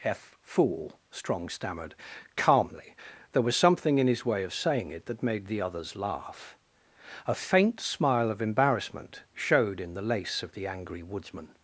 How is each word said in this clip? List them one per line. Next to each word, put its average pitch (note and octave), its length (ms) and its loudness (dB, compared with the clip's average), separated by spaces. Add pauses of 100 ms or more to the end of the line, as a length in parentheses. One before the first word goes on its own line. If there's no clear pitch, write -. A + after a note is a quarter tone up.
"F - 380 -4
fool," - 580 0 (100)
Strong F2 400 -6
stammered, E2 440 -8 (420)
calmly. G2 600 2 (360)
There C3+ 100 4
was A#2 140 0
something E3+ 420 4
in C3 100 4
his A#2+ 160 0
way G#2 200 0
of F2+ 100 -8
saying A#2 380 -2
it E2 140 -10
that A#2 160 -6
made A2 240 -2
the G2+ 160 -2
others F2 340 -6
laugh. - 640 -8 (680)
A A#2 80 0
faint G3+ 460 4
smile A#2+ 500 2
of G#2 100 -4
embarrassment A2+ 840 0 (100)
showed G#2+ 460 2
in F2 140 -8
the G2 80 -6
lace G#2+ 400 -4
of - 100 -12
the G2 140 -8
angry F2+ 360 -8
woodsman. F2 600 -12